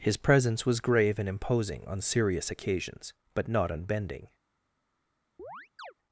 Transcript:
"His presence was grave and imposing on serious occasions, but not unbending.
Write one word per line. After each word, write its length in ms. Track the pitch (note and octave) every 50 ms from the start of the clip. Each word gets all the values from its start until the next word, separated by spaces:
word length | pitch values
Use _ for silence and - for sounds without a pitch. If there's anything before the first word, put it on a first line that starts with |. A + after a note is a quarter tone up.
"His 160 | - A2 G#2
presence 480 | - - - C#3+ C#3 B2 A#2+ A2+ A2+ -
was 140 | B2+ A#2+ A2+
grave 400 | - B2 A#2+ A#2 G#2+ G#2 G2+ A2
and 100 | G2+ G2
imposing 580 | F#2+ G2+ - - B2 A#2 G#2+ G2+ C#2+ A#1 -
on 140 | - F#2 F#2+
serious 480 | F2+ - - A#2+ A2 G2+ F2+ D#2+ - -
occasions, 640 | F2+ - - G#2 F#2+ F2 - - - - - - - _ _ _ _
but 120 | G#2+ F#2
not 220 | - A2+ A2 F2+ E2+
unbending. 600 | E2+ D2+ F2 G2 G#2+ G#2+ G2+ F2 C#2 - - - _ _ _ _ _ _ _ _ _ _ _ _ _ _ _ _ _ _ _ _ _ - G4+ D5+ G#5+ C6+ - _ _ - - - G#4 _ _ _